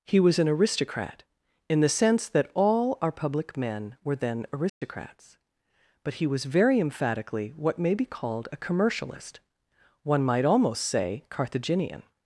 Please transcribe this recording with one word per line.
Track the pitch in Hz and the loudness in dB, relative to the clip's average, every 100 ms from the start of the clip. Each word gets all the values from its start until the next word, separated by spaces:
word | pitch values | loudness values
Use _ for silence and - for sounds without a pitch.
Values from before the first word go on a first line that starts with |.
He | - 196 | 4 4
was | 180 170 | 6 4
an | 156 | 2
aristocrat, | 151 214 - 139 - 95 - _ _ _ _ _ | 2 2 0 -4 -4 -8 -10 _ _ _ _ _
in | 156 | 4
the | 151 | 4
sense | - 220 226 - | 4 2 2 2
that | 151 - | 0 2
all | - 202 226 247 - | 2 2 2 0 0
our | 165 | -4
public | - 147 147 - | -2 -4 -2 -4
men | - 123 107 104 123 | -6 -4 -4 -8 -8
were | 143 | -6
then | 139 120 117 - | -4 -2 -4 -6
aristocrats; | 143 180 _ - - - _ - _ _ _ _ _ _ _ | -4 -4 _ -12 -10 -14 _ -20 _ _ _ _ _ _ _
but | 147 | -8
he | - | -2
was | 156 135 | -2 -2
very | 135 165 240 262 | 0 2 4 4
emphatically | 156 - 127 113 - 110 107 | 0 0 -2 -2 -4 -6 -6
what | 156 151 - | -2 -4 0
may | 170 | 0
be | 208 | 0
called | 254 - 123 113 - | -2 -4 -6 -6 -8
a | - | -10
commercialist | - 175 220 - - - - - _ _ _ _ _ _ | -2 0 0 0 -8 -12 -16 -20 _ _ _ _ _ _
one | 151 147 | 0 2
might | 131 123 | 2 2
almost | 139 226 185 110 | 4 4 2 0
say | - 117 90 113 _ | -2 -2 -2 -4 _
Carthaginian. | - 127 160 131 175 165 69 - _ | -6 -4 -4 -2 -2 -2 -8 -18 _